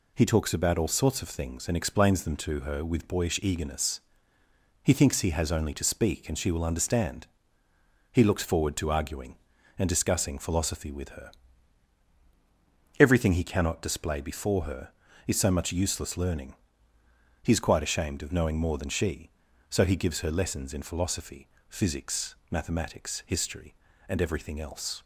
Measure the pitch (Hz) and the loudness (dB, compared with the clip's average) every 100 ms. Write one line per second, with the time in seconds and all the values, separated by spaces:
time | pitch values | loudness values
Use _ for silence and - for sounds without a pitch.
0 | _ - - 107 - 87 87 85 80 - | _ 2 4 4 2 0 2 2 0 2
1 | 135 - 82 - 65 64 - 85 - - | 2 0 -10 -8 -8 -8 -4 -2 0 4
2 | 101 92 - 76 - 73 69 71 82 82 | 6 6 0 -4 -4 -4 -4 -4 -2 -4
3 | - 90 87 - 101 82 71 67 - - | -2 -2 0 0 -2 -2 -4 -4 -4 -6
4 | _ _ _ _ _ _ _ _ - 135 | _ _ _ _ _ _ _ _ 2 6
5 | 139 - 92 80 82 82 78 67 - - | 6 6 0 0 0 0 -2 -2 -4 2
6 | 113 71 - 78 98 82 82 82 - 120 | 0 0 -6 -4 -2 0 0 -2 0 0
7 | 92 76 - _ _ _ _ _ _ _ | 0 -6 -18 _ _ _ _ _ _ _
8 | _ - 104 98 - 87 76 71 78 78 | _ 4 6 4 0 2 2 0 0 0
9 | 78 71 64 - _ _ _ - 90 87 | -2 -8 -12 -18 _ _ _ -2 0 2
10 | - 90 - 71 - 82 80 78 78 69 | 2 0 -2 -6 -2 0 0 -6 -10 -10
11 | 67 - 69 - _ _ _ _ _ _ | -12 -14 -18 -20 _ _ _ _ _ _
12 | _ _ _ _ _ _ _ _ _ - | _ _ _ _ _ _ _ _ _ 6
13 | 139 127 104 87 82 92 82 82 - - | 8 8 6 2 0 0 0 0 -6 -6
14 | 80 73 73 - 104 98 76 65 - _ | -4 -4 -6 -6 -2 -2 -2 -8 -12 _
15 | _ - - - 104 90 - 87 98 - | _ -12 -4 2 2 2 0 -2 -2 -2
16 | - - 90 80 67 - _ _ _ _ | -6 -4 -2 -4 -8 -18 _ _ _ _
17 | _ _ _ _ - 110 - 87 76 - | _ _ _ _ 2 2 4 2 2 -2
18 | 76 71 73 90 82 78 82 73 71 - | -4 -6 -2 0 0 0 -2 -2 -4 -2
19 | 104 76 80 _ _ _ _ - 92 90 | -2 -2 -14 _ _ _ _ 2 2 2
20 | 92 - 80 82 90 73 67 73 - 82 | 0 -2 -2 -2 -2 -4 -8 -10 -8 -4
21 | 87 - - 69 - _ _ - 95 71 | -2 -4 -10 -18 -20 _ _ -2 -2 -2
22 | - - - - _ 85 - 82 80 - | -6 -6 -8 -12 _ -6 -4 -4 -4 -10
23 | - - - 90 - - 76 _ _ _ | -10 -10 -4 -4 -4 -8 -18 _ _ _
24 | - 95 82 80 - 76 78 - - - | -6 -2 0 -2 -6 -8 -8 -8 -8 -8